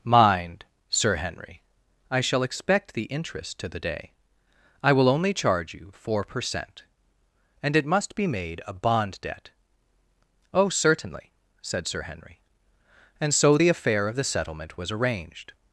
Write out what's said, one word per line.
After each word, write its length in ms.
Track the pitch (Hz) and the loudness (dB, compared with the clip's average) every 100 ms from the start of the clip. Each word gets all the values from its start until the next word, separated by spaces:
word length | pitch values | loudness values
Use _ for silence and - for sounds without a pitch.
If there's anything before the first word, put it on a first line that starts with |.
"Mind, 600 | 117 120 107 92 87 87 - _ _ | 6 8 8 6 -4 -14 -20 _ _
Sir 280 | - 113 85 | 0 0 0
Henry, 440 | 85 - - - _ _ _ _ _ | -4 -10 -18 -18 _ _ _ _ _
I 120 | 131 | -4
shall 200 | 127 131 | 0 -2
expect 520 | 127 - - 196 - | -2 -4 0 0 0
the 100 | - | -8
interest 560 | 110 147 165 - - - | -6 -8 -8 -10 -12 -10
to 100 | - | -10
the 100 | 85 | -6
day. 340 | 85 80 - _ _ _ _ _ _ _ | -6 -8 -12 _ _ _ _ _ _ _
I 120 | 139 | 2
will 140 | 135 127 | 6 4
only 240 | 143 190 | 4 0
charge 440 | 190 127 90 82 | 0 0 0 -2
you 160 | 98 87 | -14 -18
four 300 | - - 107 | -14 -4 -4
per 180 | 98 127 | -2 -6
cent. 440 | - 98 - - _ _ _ _ _ _ _ _ | -6 -6 -8 -18 _ _ _ _ _ _ _ _
And 140 | 147 | 0
it 100 | 151 | 0
must 300 | 139 190 - | 2 -2 -2
be 100 | - | -2
made 360 | 196 104 85 82 | -2 -2 -6 -8
a 80 | - | -12
bond 480 | 95 117 113 104 - | -4 0 2 0 -6
debt." 300 | 78 - - _ _ _ _ _ _ _ _ _ _ | -10 -10 -16 _ _ _ _ _ _ _ _ _ _
"Oh, 140 | 180 196 | 0 2
certainly," 640 | - 160 160 95 69 - _ _ _ | 2 2 2 -4 -14 -18 _ _ _
said 260 | - 95 82 | -8 -6 -6
Sir 140 | 85 | -8
Henry. 380 | - 78 - 85 _ _ _ _ _ _ _ _ | -10 -14 -20 -20 _ _ _ _ _ _ _ _
And 120 | 151 | 0
so 280 | 139 147 147 | 4 6 6
the 120 | 175 | 4
affair 380 | 165 131 104 101 | 2 0 0 0
of 80 | |
the 80 | 123 | -4
settlement 540 | 135 98 80 78 78 - | -4 -4 -4 -8 -12 -10
was 120 | 87 | -8
arranged. 600 | 107 127 107 80 - - _ _ | -2 -2 -4 -10 -18 -20 _ _